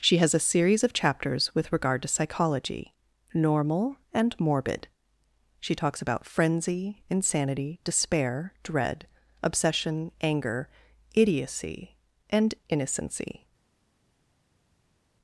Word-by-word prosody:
She 180 - +7
has 165 -2 +5
a 165 - +4
series 180 +7 +4
of 245 - +3
chapters 140 -3 +1
with 160 0 -1
regard 135 -6 +1
to - - -6
psychology 155 -3 -1 0.4
normal 160 - +2 0.2
and 230 +1 +2
morbid. 150 -6 -1 0.7
She - - -1
talks - - -2
about - - -3
frenzy, 175 +5 -1
insanity, 150 -4 0
despair, 160 -1 +1
dread, - - -3 0.3
obsession, 160 0 0
anger, 145 -4 -1 0.5
idiocy, 210 -9 +1 0.3
and 215 +1 +3
innocency. 145 -5 -3
160 Hz, 100 wpm, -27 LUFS, 145-180 Hz, 0.7 s, She